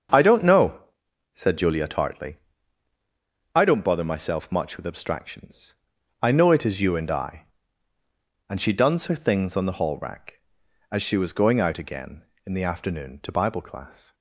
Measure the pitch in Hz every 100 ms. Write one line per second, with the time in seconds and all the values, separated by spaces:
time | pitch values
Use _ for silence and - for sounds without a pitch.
0 | _ 139 180 226 175 190 92 - _ _
1 | _ _ _ - 98 80 87 78 76 -
2 | 71 - 73 73 _ _ _ _ _ _
3 | _ _ _ _ _ 165 196 127 92 85
4 | 82 78 - 82 - 90 73 - 85 85
5 | - 82 - - - - - _ _ _
6 | _ _ 120 143 175 156 113 98 95 85
7 | 78 76 65 - _ _ _ _ _ _
8 | _ _ _ _ _ 95 - 95 131 165
9 | - 165 - 98 92 95 95 92 80 73
10 | 67 - - _ _ _ _ _ _ 104
11 | - 101 90 - 107 123 87 78 73 67
12 | 67 76 _ _ - 92 92 85 98 82
13 | 67 67 - 90 104 90 - - 69 -
14 | - _